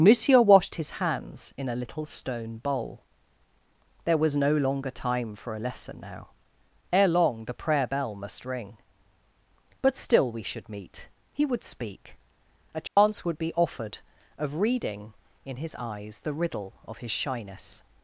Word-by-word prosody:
Monsieur 230 - +9
washed 200 -4 +7
his 160 -4 +3
hands - - 0
in 135 -2 -4
a 120 - -3
little 125 +5 -6
stone 115 -6 -3
bowl. 135 +3 -4 1.0
There 165 -1 +3
was 155 -1 +2
no 145 +1 +3
longer 135 -1 -1
time 125 -4 -3
for 110 +2 -8
a 110 - -7
lesson 125 +3 -1
now; - - -13 0.6
ere 195 +1 +5
long 160 -10 +2
the 125 - -7
prayer 150 -3 0
bell 135 -5 -3
must 100 +4 -5
ring; 120 -5 -7 1.0
but 265 0 +3
still 135 - +5
we 115 -1 -7
should 105 - -7
meet; 100 -4 -8 0.2
he 295 - +1
would 250 -6 -2
speak; 110 -6 -8 0.6
a 160 - -4
chance 205 +3 +3
would 165 -3 -2
be 165 0 -3
offered 125 - -1 0.4
of 150 +4 -4
reading 110 - -1 0.4
in 135 -2 -8
his 160 +3 -1
eyes 105 -3 -4
the 150 -2 -5
riddle 150 - -4
of 110 +1 -11
his 115 -2 -5
shyness. 115 -8 -2
135 Hz, 160 wpm, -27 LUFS, 115-165 Hz, 1.0 s, Monsieur